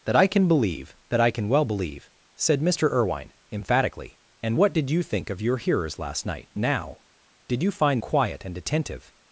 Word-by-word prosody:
"That -, -, 0 dB
I -, -, +8 dB
can 195 Hz, -1 st, +3 dB
believe, 105 Hz, -, +1 dB
that 120 Hz, -1 st, +2 dB
I 120 Hz, -, +6 dB
can 110 Hz, -3 st, -4 dB
well 145 Hz, +7 st, +4 dB
believe," 95 Hz, -, -5 dB, 0.3 s
said 155 Hz, -3 st, +3 dB
Mister 165 Hz, -1 st, +2 dB
Irwine, 120 Hz, -7 st, -1 dB, 0.2 s
emphatically. 105 Hz, -2 st, -1 dB, 0.2 s
"And 115 Hz, 0 st, -1 dB
what 200 Hz, +3 st, +4 dB
did 155 Hz, -6 st, 0 dB
you 170 Hz, +4 st, +1 dB
think -, -, -4 dB
of 100 Hz, -1 st, -6 dB
your 120 Hz, +4 st, +1 dB
hearers 80 Hz, -, -1 dB
last -, -, -5 dB
night, -, -, -7 dB
now? -, -, -2 dB, 0.5 s
Did 125 Hz, +2 st, -1 dB
you 195 Hz, +3 st, +1 dB
find 145 Hz, -7 st, +2 dB
quiet 125 Hz, -2 st, -1 dB
and 90 Hz, -2 st, -8 dB
attentive?" 150 Hz, -, -4 dB
125 Hz, 195 wpm, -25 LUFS, 105-155 Hz, 0.5 s, I